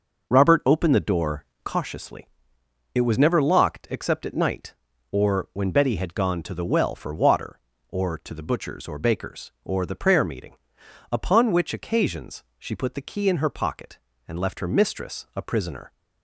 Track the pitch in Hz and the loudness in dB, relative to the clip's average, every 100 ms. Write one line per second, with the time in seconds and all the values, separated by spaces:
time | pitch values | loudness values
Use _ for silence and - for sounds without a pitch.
0 | _ _ _ 127 143 165 127 160 165 117 | _ _ _ 6 8 6 4 4 4 4
1 | 82 87 78 73 _ _ - 180 - 73 | 4 0 0 -2 _ _ -6 -4 -4 -12
2 | - - - _ _ _ _ _ _ 123 | -12 -16 -18 _ _ _ _ _ _ 0
3 | 120 110 147 170 139 180 92 - - 131 | 2 4 4 4 4 4 2 -2 -10 -8
4 | - 156 - - 156 67 - _ _ _ | -4 -2 -2 -2 -2 -2 -12 _ _ _
5 | _ 101 104 98 87 98 98 87 139 92 | _ 0 2 0 -2 -4 -2 0 0 -2
6 | 90 - 92 87 80 85 87 160 85 53 | -4 -2 -2 -2 -6 -6 -2 0 -2 -4
7 | - 78 139 101 - - _ _ _ 95 | -10 0 2 2 -4 -16 _ _ _ -4
8 | 92 80 - 78 80 123 - 50 - 73 | -2 -4 -8 -10 -4 -4 -4 -10 -10 -2
9 | 117 110 - - - _ - 95 87 92 | 0 -2 -4 -12 -20 _ -4 -2 -2 -2
10 | 190 180 92 67 - - _ _ - - | 2 2 0 -6 -14 -20 _ _ -20 -20
11 | _ 120 - 208 247 175 - - - 233 | _ -4 2 2 4 0 -2 -8 -2 0
12 | 147 85 58 - _ _ - 107 127 - | 0 -2 -10 -16 _ _ -10 -4 -4 -6
13 | - - 202 175 151 - 82 - - - | -8 -2 0 2 -2 -2 -4 -4 -18 -20
14 | _ _ - 82 92 - 90 131 208 - | _ _ -10 -4 -4 -2 0 2 0 -2
15 | 57 - - - - 113 85 64 50 _ | -12 -12 -10 -10 -2 -2 -2 -8 -14 _
16 | _ _ | _ _